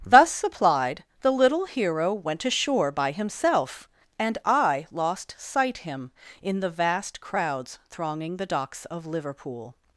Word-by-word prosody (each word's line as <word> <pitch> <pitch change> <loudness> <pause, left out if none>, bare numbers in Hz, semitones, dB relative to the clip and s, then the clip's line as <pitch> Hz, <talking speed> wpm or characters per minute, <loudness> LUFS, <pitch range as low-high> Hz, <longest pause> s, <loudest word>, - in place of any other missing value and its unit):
Thus 290 +6 +10
supplied, 415 +4 +1 0.2
the 265 - +5
little 265 +8 +4
hero 180 - 0
went 165 +1 -5
ashore 255 - +2
by 140 -1 -1
himself; 210 - -1 0.3
and 225 +1 -1
I 160 - +3
lost 165 +3 -4
sight 260 -3 -1
him 135 -5 -10 0.3
in 195 +1 -2
the 190 -1 -2
vast 170 +3 -1
crowds 135 -10 -4
thronging 160 +2 -6
the 195 - -4
docks 170 -8 -4
of 170 0 -10
Liverpool. 140 -6 -8
175 Hz, 140 wpm, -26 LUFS, 150-245 Hz, 0.3 s, Thus